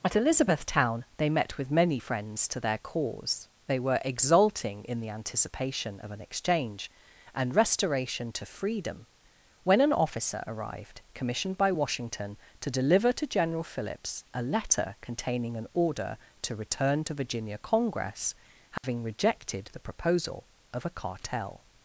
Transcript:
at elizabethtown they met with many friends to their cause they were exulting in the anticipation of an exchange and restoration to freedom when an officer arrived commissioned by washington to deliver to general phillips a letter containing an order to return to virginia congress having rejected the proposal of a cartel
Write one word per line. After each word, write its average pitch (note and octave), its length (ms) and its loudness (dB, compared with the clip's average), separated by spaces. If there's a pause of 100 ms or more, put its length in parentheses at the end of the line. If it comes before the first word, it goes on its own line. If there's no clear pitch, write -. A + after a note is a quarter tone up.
at F#3 120 0
elizabethtown E3 880 4 (120)
they D3+ 120 2
met D3+ 300 0
with C3 100 -4
many D#3+ 300 4
friends G#2+ 520 -4
to B2+ 120 -4
their A2 160 0
cause - 720 -4 (180)
they C3 140 0
were B2+ 240 2
exulting C3+ 800 4
in A#2+ 160 -4
the A2 80 -6
anticipation A2 920 -4
of G#2 100 -10
an G#2 100 -10
exchange B2+ 720 -2 (420)
and C3 200 -2
restoration C#3 800 2
to - 120 -6
freedom F#3+ 640 -6 (560)
when G3 180 6
an D4 100 6
officer - 540 0
arrived G#2+ 560 -8 (140)
commissioned C3+ 420 -4
by G3 140 4
washington A#2+ 680 -4 (240)
to - 100 -4
deliver E3+ 440 4
to - 120 -2
general E3 380 0
phillips - 720 -8
a B2 80 -2
letter C3 580 0
containing A#2+ 560 -4
an A2+ 180 -6
order C3+ 440 0 (240)
to A#2 140 -4
return C#3 500 0
to D#3 80 -6
virginia A2+ 440 -6
congress G#3 800 -2 (360)
having A#2+ 300 -4
rejected A2+ 680 -2
the - 80 -14
proposal - 680 -2 (280)
of - 100 -4
a F3 60 -6
cartel - 720 -8 (200)